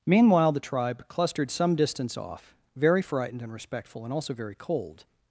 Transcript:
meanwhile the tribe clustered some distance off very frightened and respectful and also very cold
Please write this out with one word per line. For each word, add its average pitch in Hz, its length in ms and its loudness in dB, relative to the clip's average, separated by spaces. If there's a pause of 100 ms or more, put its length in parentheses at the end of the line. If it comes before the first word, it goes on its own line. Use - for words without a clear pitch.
meanwhile 180 460 6
the 143 80 -2
tribe 123 480 -4
clustered 156 440 -2
some 175 240 0
distance 135 420 -2
off 90 380 -12 (200)
very 165 280 2
frightened 123 400 -6
and 113 100 -10
respectful - 500 -12
and 120 100 -6
also 143 200 -4
very 110 220 -8
cold 101 500 -6 (240)